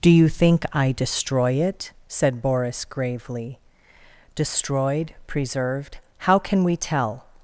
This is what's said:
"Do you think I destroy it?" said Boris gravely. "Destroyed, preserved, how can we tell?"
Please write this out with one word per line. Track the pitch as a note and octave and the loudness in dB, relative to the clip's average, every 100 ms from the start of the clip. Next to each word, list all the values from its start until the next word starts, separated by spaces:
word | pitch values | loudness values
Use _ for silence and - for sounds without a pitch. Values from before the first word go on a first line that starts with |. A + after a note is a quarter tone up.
"Do | F3 | 8
you | E3+ D#3+ | 8 6
think | - E3+ E3+ - | 4 4 4 0
I | D3+ C3 | 0 0
destroy | B2+ B2+ - - C3 B2 | 0 -4 -4 -2 0 0
it?" | C3 F3+ - - - - | 0 -2 -4 -16 -18 -16
said | - C#3+ A#2+ | -2 -2 0
Boris | C3+ B2+ B2 - - | -2 -2 -2 -8 -10
gravely. | C#3 B2+ B2 - A#2+ A#2 C3 _ _ _ _ - - _ | -6 -6 -6 -8 -10 -10 -14 _ _ _ _ -20 -20 _
"Destroyed, | - D3+ - - C#3 C3+ D3 E3 - - | -4 -4 -4 -4 -2 0 -2 -4 -10 -6
preserved, | D3 C3+ C3+ B2+ C3+ D3 - _ _ | -4 -2 -2 -2 -4 -8 -18 _ _
how | - G3 | 2 2
can | - G3 | 4 2
we | F3+ F3 | 2 0
tell?" | - D3+ A#2 A#2 - - | -2 -2 -2 -4 -16 -20